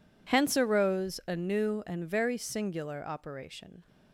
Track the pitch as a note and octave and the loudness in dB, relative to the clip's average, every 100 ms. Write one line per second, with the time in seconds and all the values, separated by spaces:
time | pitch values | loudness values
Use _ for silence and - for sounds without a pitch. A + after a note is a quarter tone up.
0 | _ _ - B3+ C#4+ C4+ A#3 G#3 G3 F#3+ | _ _ 2 4 6 4 4 6 4 2
1 | F#3+ - - F3 F3+ G#3 G#3+ G#3+ - F3 | -2 -6 -4 -2 0 0 0 -2 -4 -6
2 | E3 G#3 A#3 B3 - A3 G#3 E3 D3+ D3 | -2 0 0 -2 -4 -4 -2 -4 -6 -8
3 | - D3+ D3+ C#3 - - - - - _ | -6 -8 -8 -12 -12 -14 -16 -20 -20 _
4 | _ | _